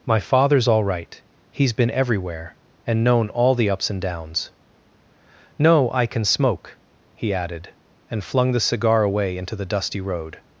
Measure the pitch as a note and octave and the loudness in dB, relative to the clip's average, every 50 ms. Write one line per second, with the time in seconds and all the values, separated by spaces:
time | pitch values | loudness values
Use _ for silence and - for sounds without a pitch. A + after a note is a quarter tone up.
0 | _ B2+ A2+ G#2+ - - - B2+ C3+ C#3 D3 C3+ A#2 B2 A2+ A2 G#2 G2 F#2 F2 | _ 2 0 0 2 2 2 4 4 4 4 4 4 4 2 2 2 0 -2 -4
1 | E2+ _ - - _ _ _ _ _ _ _ - C#3 B2 G#2+ - A#2+ A#2+ - B2+ | -6 _ -18 -20 _ _ _ _ _ _ _ -2 0 0 2 0 0 0 2 -2
2 | C3 B2 A2+ G2 F2+ F2+ E2 D#2+ D#2+ D#2+ - _ _ _ _ _ _ - A2+ A2+ | 0 0 0 -2 -2 -4 -8 -8 -10 -14 -16 _ _ _ _ _ _ -2 0 2
3 | A2+ B2 B2 A#2 A2 G#2 - A#2+ A#2+ C3 C3 A#2+ A2+ G2 G2 F#2 - - G2+ F#2+ | 4 4 4 4 2 0 0 2 2 2 4 2 2 0 0 -2 -4 -6 -4 -4
4 | F#2 F#2 F2 E2 D#2+ D#2+ E2 - - - _ _ _ _ _ _ _ _ _ _ | -4 -4 -6 -6 -10 -6 -8 -8 -8 -8 _ _ _ _ _ _ _ _ _ _
5 | _ _ _ _ _ _ - - - _ _ - D3 D#3+ E3+ D3+ C3 B2 - B2+ | _ _ _ _ _ _ -20 -20 -20 _ _ 2 4 4 4 4 2 0 0 -2
6 | B2 - - A#2 G#2+ - - - C#3+ B2 F#2+ - - - - _ _ _ _ _ | -2 -2 -2 -4 -2 -2 0 0 0 0 0 -2 -8 -20 -20 _ _ _ _ _
7 | _ _ _ _ B2 G#2+ F#2+ F#2 F2+ E2+ F2 E2 E2+ - _ _ _ _ _ _ | _ _ _ _ -4 -4 -2 -2 -4 -6 -8 -10 -12 -16 _ _ _ _ _ _
8 | _ _ A#2 G#2+ F#2+ - - C3 B2+ B2+ B2 A#2+ - - B2 A2 A2+ A2+ A2+ A2+ | _ _ -8 -8 -6 -2 0 2 2 2 0 0 0 -2 -2 0 2 2 4 4
9 | G#2+ G2+ G2 G#2 G2+ F#2+ F2+ F2+ F#2 - A2 F#2+ G2 F#2 G#2+ G2 - - - G2 | 2 2 2 0 0 -2 -2 -6 -6 -8 -8 -8 -6 -4 -4 -4 -4 -4 -8 -6
10 | F#2+ G2 F#2 E2+ D#2+ D#2+ D#2 - _ _ _ _ | -4 -4 -4 -6 -6 -10 -12 -18 _ _ _ _